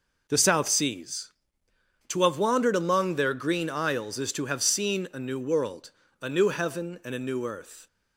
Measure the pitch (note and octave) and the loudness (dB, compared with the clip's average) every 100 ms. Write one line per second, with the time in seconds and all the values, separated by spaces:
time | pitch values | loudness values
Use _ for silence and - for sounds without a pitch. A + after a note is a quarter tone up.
0 | _ _ _ D3 - E3 - - D3 F#2+ | _ _ _ 4 6 4 2 0 0 -4
1 | E2 - - _ _ _ _ _ _ _ | -10 -12 -12 _ _ _ _ _ _ _
2 | _ F3+ F3+ C#3+ G#3 B3+ A#3+ F#3 E3+ F#3 | _ 2 2 4 2 4 4 2 2 2
3 | F#3 D3+ C3+ C3 C#3 F3 D#3+ C#3+ D#3+ C3 | 2 0 0 0 -2 0 -2 -2 0 -2
4 | G#2+ A2 C3+ - C3+ C#3 - - G3+ G3 | -4 -4 -4 -4 -4 0 0 0 0 -2
5 | F3+ C3+ B2+ C3 B2+ D#3+ A#2 F2 - _ | -4 -6 -6 -4 0 0 0 -6 -16 _
6 | _ _ C3 D#3 G3+ D#3+ E3+ E3+ E3+ F3+ | _ _ -4 2 2 2 -4 -4 -8 -10
7 | B2 B2+ B2+ B2+ A#2+ G2 - - - _ | -8 -6 -4 -4 -4 -8 -12 -20 -20 _
8 | _ | _